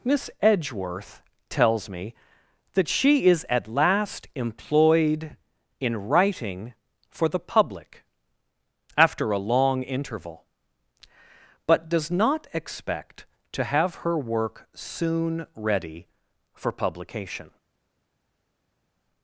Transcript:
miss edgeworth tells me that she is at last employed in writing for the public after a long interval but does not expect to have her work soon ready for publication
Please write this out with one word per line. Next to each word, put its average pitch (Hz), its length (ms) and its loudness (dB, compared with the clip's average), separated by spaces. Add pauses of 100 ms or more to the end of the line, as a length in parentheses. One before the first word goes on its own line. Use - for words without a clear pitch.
miss 269 280 -2 (100)
edgeworth 110 800 0 (280)
tells 113 380 2
me 95 280 -8 (580)
that 180 140 2
she 277 380 2
is 180 240 6
at 120 180 0
last 180 680 0
employed 156 1040 2 (420)
in 117 280 -2
writing 120 680 0 (360)
for - 200 0
the 175 100 -2
public 117 640 0 (960)
after 151 340 2
a 101 60 2
long 127 460 0
interval 120 600 -8 (1200)
but 160 220 2
does 160 200 0
not 233 420 0
expect - 760 -8 (260)
to 131 120 -4
have 147 320 0
her 170 220 -2
work 113 560 -4
soon 165 720 -4 (100)
ready 87 520 -2 (460)
for - 180 -4
publication 90 800 -6 (1700)